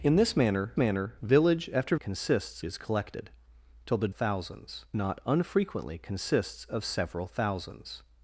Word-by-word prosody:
In 145 +1 +6
this 225 +4 +5
manner 105 -5 +2
manner 105 -4 +1
village 165 +8 +5
after 130 +6 +1
consists 100 - -2
is - - -6
collected, 105 -2 -4 0.6
till - - +2
the 110 -3 0
thousands 95 - -5
not 95 -2 -2
unfrequently 170 - 0
consists 95 +1 -2
of - - -4
several 90 +1 -3
thousands. 90 - -5
105 Hz, 130 wpm, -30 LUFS, 95-145 Hz, 0.6 s, In